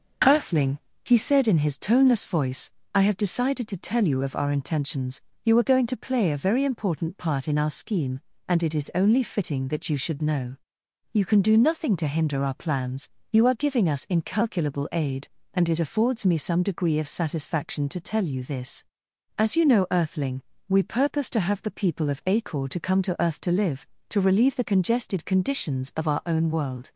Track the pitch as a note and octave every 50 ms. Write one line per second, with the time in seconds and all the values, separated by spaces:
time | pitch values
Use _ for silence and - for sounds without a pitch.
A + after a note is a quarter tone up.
0 | _ _ _ _ - B3+ C#4+ D4+ - - F3 D3+ C#3 C3+ C#3 - _ _ _ _
1 | _ - A#3+ A3 - - C#4+ C#4 B3 A3+ F3+ D3+ D3 D3+ C#3+ - - - A3+ C4
2 | C4+ C4 A#3+ G#3+ - - - D#3+ C3+ B2+ C3 - - - _ - - _ - G3
3 | G3 G#3 G3+ - G#3 F#3+ - - B3 C4 C4+ - A#3 - G3+ F3+ - - G#3 A#3+
4 | G#3+ D#3+ C3+ C3 C3+ C#3 - D3+ C#3+ C#3+ C#3+ C#3+ - - E3 D3+ C#3+ - - C3+
5 | B2+ B2+ C3 - - - _ _ _ A3+ A3+ A#3 A3 - C4 C4 B3 A3+ B3+ -
6 | - - B3+ B3 G#3 E3 D3 C#3 - F#3 A3+ C4 C#4 C#4 B3 - - F#3+ D#3+ -
7 | E3+ E3 - - - E3 D3 C3+ - D3+ D3 D3+ D3+ D3+ - - - - A3 F3+
8 | C#3+ B2+ B2+ C3+ _ _ - - _ - F3 E3 E3+ D#3 D#3 D3+ C#3+ - - F3+
9 | G3 G#3 A3+ C4+ A#3+ - - G#3+ F3+ - D3 C3 C3 C3 D3+ D3+ - - D3+ C3+
10 | - - D#3 C#3+ D#3 D3+ D3+ C3+ B2+ B2 C3 _ _ _ _ _ _ _ _ _
11 | _ _ - G#3+ F#3+ - G#3+ G#3 F3+ G#3+ A3 A3 A#3 D4+ E4 - - C#4 G3 D#3+
12 | D#3+ C#3+ C#3+ D#3+ D#3+ D3 C#3+ C3+ C#3 C#3 C3 _ - D#3+ D3 C3 B2+ B2+ C3 C3
13 | - - - - - _ - A3 A3+ B3+ B3+ - - D4 - B3+ G3 D#3+ D3 C#3
14 | - _ F#3 E3+ - - - F#3+ A#3 A3 - F3 D3+ D3 C#3 C#3+ C#3+ - - E3+
15 | D#3 C#3 C3 C3+ - _ - - - _ _ F#3 F3+ E3 E3 D#3 E3 - - G#3+
16 | A3+ B3 B3+ - - F#3 E3+ D3+ - - E3+ F3+ F3 G3 F3 - F3+ E3 D3+ D3+
17 | D#3 - - - E3 D3+ - D#3+ - - - D3+ - - - D3 C#3+ C#3+ - -
18 | _ - - A3 G3 D#3 C3 C3 B2+ - C#3+ B2+ B2 - - - _ _ _ _
19 | _ _ _ _ _ _ _ - A3 G#3+ - E4 E4+ D4 B3 G3+ F#3 - - F3
20 | E3 - - D3+ C#3+ C3 B2+ C3 _ - - - _ - F#3+ G3 G3 - - A#3
21 | C#4 D4 - D4 C4+ - - A3+ E3+ F3 G3+ - - G#3 - - - F3+ - -
22 | D#3 C#3+ C#3 - _ F#3+ G3 A3+ - - - C#3 C3+ C3+ - E3 - - F#3+ G3
23 | F#3 - E3+ - E3+ E3+ D#3 - - F3+ F3 F#3 G#3 F3 C3+ C3 - _ - -
24 | _ _ - G3+ F#3 F#3+ F#3+ G3+ A#3+ C4+ - - A#3+ - G3+ F#3+ F3 - A#3 B3
25 | - - G3+ F3 - - F#3+ F#3 F#3 C4+ C#4 - - D#3 C3+ C3 C3 - _ -
26 | D#3+ E3 D3 - _ F3 E3 D#3+ E3 D#3+ D#3 D#3+ D3 C3+ B2+ A#2+ B2+ - _